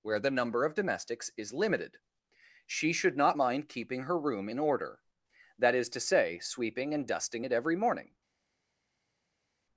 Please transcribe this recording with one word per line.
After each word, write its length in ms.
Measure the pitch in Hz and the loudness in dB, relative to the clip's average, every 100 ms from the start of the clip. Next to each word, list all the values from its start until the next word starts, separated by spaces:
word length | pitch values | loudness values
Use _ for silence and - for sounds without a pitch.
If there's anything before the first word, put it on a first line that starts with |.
Where 180 | 107 107 | 0 0
the 120 | 135 | 2
number 340 | 131 120 117 | 2 0 2
of 80 | 151 | 0
domestics 560 | 156 190 95 - 117 - - | 0 0 -2 -4 -6 -6 -10
is 160 | 104 | -8
limited, 460 | 127 214 135 82 - _ _ _ _ - - | -2 0 0 -2 -12 _ _ _ _ -20 -20
she 260 | - - 156 | -10 -2 0
should 220 | 170 185 | 2 0
not 220 | 139 147 | 4 4
mind 320 | 147 127 131 151 | 4 2 0 -4
keeping 360 | 123 110 127 | -10 -6 -6
her 160 | 131 175 | -2 0
room 300 | 147 107 101 | 0 -2 -4
in 120 | 120 | -2
order; 440 | 151 135 65 53 _ _ _ _ - - | 0 0 -2 -10 _ _ _ _ -20 2
that 160 | 120 | 4
is 140 | 123 117 | 4 0
to 100 | 123 | -4
say, 380 | - 185 90 87 | 2 4 4 -2
sweeping 540 | - - 113 123 139 | -8 -4 -4 -2 -4
and 160 | 151 95 | -4 -2
dusting 380 | 85 - 117 | -2 -2 -4
it 80 | 127 | 0
every 240 | 117 143 175 | 0 2 0
morning. 400 | 226 117 - _ _ _ _ _ _ _ _ _ _ _ _ _ _ _ _ | 0 0 -6 _ _ _ _ _ _ _ _ _ _ _ _ _ _ _ _